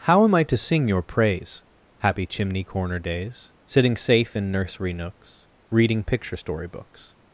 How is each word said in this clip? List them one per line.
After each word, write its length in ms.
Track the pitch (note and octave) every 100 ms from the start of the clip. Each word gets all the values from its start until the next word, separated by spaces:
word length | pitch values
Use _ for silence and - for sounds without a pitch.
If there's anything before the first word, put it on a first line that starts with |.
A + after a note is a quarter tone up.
How 180 | - F#3
am 100 | A3
I 100 | F3+
to 120 | D#3 A#2+
sing 300 | - D#3+ B2
your 160 | F#2+
praise, 580 | - - A2 F2+ - - _ _ _ _
Happy 260 | G2+ F#2
chimney 380 | F#2 - G2 F#2+
corner 340 | F#2 G2 F2+ F2+
days, 540 | E2+ E2+ G2 - - _
Sitting 320 | _ C#3 B2
safe 420 | A#2 - A#2 A#2
in 160 | G#2+ G2
nursery 420 | F#2+ F#2 - F#2
nooks, 540 | F2 E2+ - - - _ _ _
Reading 320 | A2+ A2+ A2
picture 320 | G2+ B2 -
story 320 | - - D#2+ E2+
books? 480 | - - - - _ _